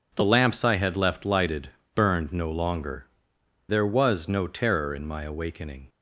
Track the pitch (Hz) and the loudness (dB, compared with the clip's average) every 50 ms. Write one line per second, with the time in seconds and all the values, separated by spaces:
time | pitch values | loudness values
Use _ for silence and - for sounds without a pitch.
0 | _ _ _ - - 98 113 123 127 123 - - - 120 107 92 98 95 87 95 | _ _ _ 0 4 4 6 6 4 4 2 2 2 2 2 2 2 0 2 2
1 | 92 92 85 - - 98 101 95 90 80 80 73 69 67 _ _ _ _ _ - | 0 0 0 -2 -2 0 2 2 2 0 -2 -6 -8 -12 _ _ _ _ _ 2
2 | 107 98 90 85 80 73 87 87 85 80 80 82 85 87 87 82 71 73 65 69 | 4 4 4 0 -2 -4 -4 -4 -4 -4 -2 -2 -2 -2 -2 -2 -4 -6 -8 -10
3 | - _ _ _ _ _ _ _ _ _ _ _ _ - 104 107 104 104 104 127 | -14 _ _ _ _ _ _ _ _ _ _ _ _ 0 2 2 2 2 2 2
4 | 139 127 104 87 82 90 98 98 90 80 - - 123 117 101 80 73 71 71 71 | 2 2 2 0 -2 -2 -2 -2 -2 -4 -4 -2 0 0 0 0 -2 -4 -6 -6
5 | 76 78 78 76 76 76 76 78 82 82 - - 80 76 69 67 69 - _ _ | -8 -8 -8 -8 -8 -8 -8 -6 -6 -8 -8 -8 -12 -12 -12 -14 -16 -20 _ _